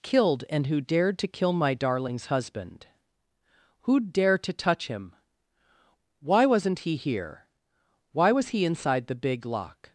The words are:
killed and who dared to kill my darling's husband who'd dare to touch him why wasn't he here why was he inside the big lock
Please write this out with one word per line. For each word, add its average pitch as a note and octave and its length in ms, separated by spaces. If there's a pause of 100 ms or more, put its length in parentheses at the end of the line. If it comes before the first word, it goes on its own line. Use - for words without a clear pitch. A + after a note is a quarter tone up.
killed F#3 460
and D3 180
who D3+ 140
dared F3 380
to G3 100
kill F3+ 260
my D3 200
darling's B2+ 540
husband G2+ 600 (920)
who'd A#3+ 320
dare F#3+ 240
to - 160
touch - 340
him G2+ 280 (1040)
why G3 240
wasn't G3 340
he D#3+ 180
here G2 520 (640)
why F3 180
was B3+ 180
he G3+ 160
inside C3+ 420
the C3 80
big B2 320
lock A2 320 (160)